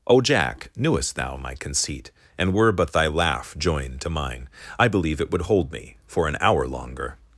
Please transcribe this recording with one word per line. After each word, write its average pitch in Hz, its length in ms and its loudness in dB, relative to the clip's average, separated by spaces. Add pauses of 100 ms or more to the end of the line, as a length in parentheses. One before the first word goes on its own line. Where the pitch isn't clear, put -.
O 123 120 8
Jack, 113 560 0
knewest 123 400 0
thou 65 220 -6
my 65 160 -10
conceit, - 560 -6 (260)
and 92 200 0
were 110 160 6
but 87 200 0
thy 80 140 4
laugh 78 500 -2
joined 71 460 -2
to - 80 -6
mine, 65 400 -6 (300)
I 120 80 6
believe 90 340 2
it - 100 -2
would 90 120 0
hold 90 320 2
me - 240 -14 (100)
for 82 220 0
an 76 100 -2
hour 80 300 2
longer. 64 500 -10 (200)